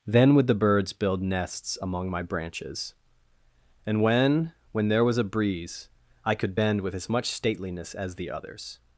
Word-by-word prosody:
Then 120 +6 +7
would 135 -3 +6
the 120 - +5
birds 100 -2 +3
build 95 -2 -1
nests 95 -2 -3
among 90 -1 -4
my 90 -1 -4
branches; 85 -2 -6 0.9
and 110 0 0
when 135 +9 +4 0.2
when 110 -1 0
there 110 +2 +4
was 120 0 +3
a - - +4
breeze, 100 -4 -3 0.4
I - - +3
could 95 - -4
bend 105 -1 +2
with 95 -1 -4
as 95 +2 -7
much 120 +2 0
stateliness 95 -6 -4
as 95 -3 -7
the 90 -1 -8
others!" - - -10
100 Hz, 175 wpm, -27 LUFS, 90-110 Hz, 0.9 s, Then